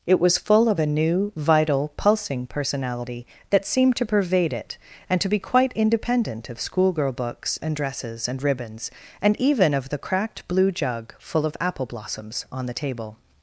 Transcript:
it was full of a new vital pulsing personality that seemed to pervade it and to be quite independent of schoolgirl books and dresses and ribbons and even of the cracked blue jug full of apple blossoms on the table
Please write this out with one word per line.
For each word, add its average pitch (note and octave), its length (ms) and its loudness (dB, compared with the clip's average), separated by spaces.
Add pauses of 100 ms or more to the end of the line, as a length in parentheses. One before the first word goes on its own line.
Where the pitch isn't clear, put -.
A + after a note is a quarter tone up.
it F#3 120 6
was F3 200 4
full A3 280 4
of F3+ 140 2
a D#3 80 2
new E3 480 2
vital D3+ 640 2
pulsing C#3+ 500 0
personality B2 800 -4 (240)
that - 160 2
seemed B3+ 300 4
to B3 80 0
pervade F3+ 480 2
it - 240 -10 (320)
and F#3 100 2
to F#3+ 100 -2
be G3+ 100 2
quite B3+ 360 2
independent G#3+ 760 0
of A#2 120 -10
schoolgirl D#3 520 0
books - 480 -6
and D#3 140 -2
dresses C3 540 -6
and B2+ 120 -4
ribbons B2 500 -4 (300)
and G#3 200 2
even A#3+ 320 4
of C3+ 160 -2
the D3 100 -4
cracked - 480 -4
blue F#3+ 240 2
jug A#2+ 480 -4
full D3+ 260 -2
of D3+ 140 -4
apple F3 260 -2
blossoms G#2+ 680 -10
on C3 140 -6
the B2 80 -4
table A#2 440 -6 (260)